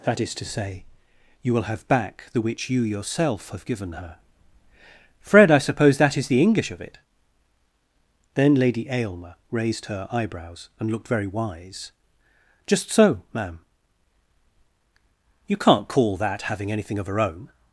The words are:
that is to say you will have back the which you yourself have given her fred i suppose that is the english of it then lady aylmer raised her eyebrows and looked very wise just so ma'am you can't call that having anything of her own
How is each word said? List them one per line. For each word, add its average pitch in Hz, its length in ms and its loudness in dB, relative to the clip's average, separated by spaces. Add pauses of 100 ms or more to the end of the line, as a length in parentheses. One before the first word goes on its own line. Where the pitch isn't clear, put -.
that 120 160 -2
is 117 160 -4
to - 100 -10
say 98 400 -10 (580)
you 120 100 -2
will 110 160 -2
have 110 180 -8
back 117 460 -2
the 120 80 0
which 113 280 -6
you 127 120 0
yourself 107 680 -4
have - 180 -12
given 98 280 -8
her 82 260 -16 (1000)
fred 202 300 8
i 147 80 8
suppose 139 380 4
that 147 200 2
is 131 120 -6
the 123 120 4
english 196 300 2
of 87 100 -12
it - 180 -16 (1400)
then 143 200 4
lady 120 340 0
aylmer 92 460 -6 (160)
raised 113 360 -4
her 98 260 -8
eyebrows 87 560 -8 (100)
and 110 100 -4
looked 110 200 -6
very 107 180 -2
wise 95 640 -10 (760)
just - 260 -2
so 185 420 4
ma'am 90 260 -8 (1900)
you 202 100 -2
can't 117 320 4
call 107 280 2
that 101 260 -4
having 101 280 -6
anything 104 280 -4
of 92 80 -6
her 98 120 -4
own 98 320 -4 (220)